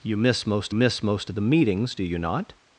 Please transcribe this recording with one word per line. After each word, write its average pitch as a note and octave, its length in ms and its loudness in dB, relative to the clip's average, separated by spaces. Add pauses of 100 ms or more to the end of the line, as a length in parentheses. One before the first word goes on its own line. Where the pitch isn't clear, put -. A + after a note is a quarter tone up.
"You A2 160 -2
miss A#2 300 2
most G#2 260 -2
miss A2+ 300 2
most G#2 260 -2
of F#2 60 -8
the G#2 60 -2
meetings, A#2 540 2
do G2+ 100 -6
you F2 140 -2
not?" E2+ 360 -4 (260)